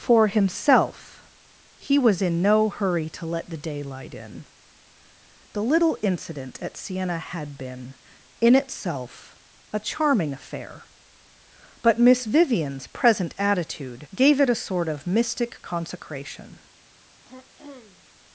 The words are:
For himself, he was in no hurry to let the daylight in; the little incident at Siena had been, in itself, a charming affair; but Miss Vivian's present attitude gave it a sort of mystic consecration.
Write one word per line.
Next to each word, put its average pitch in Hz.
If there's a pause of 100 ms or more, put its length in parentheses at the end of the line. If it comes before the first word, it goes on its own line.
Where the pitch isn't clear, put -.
For 226
himself, 202 (500)
he 277
was 208
in 170
no 214
hurry 175
to -
let 165
the 165
daylight 143
in; 110 (1080)
the 208
little 320
incident 156
at -
Siena 180
had 151
been, 127 (480)
in 240
itself, - (360)
a 214
charming 214
affair; 131 (1000)
but 226
Miss 247
Vivian's 214
present -
attitude 151
gave 269
it 254
a 233
sort 175
of 147
mystic 233
consecration. - (1700)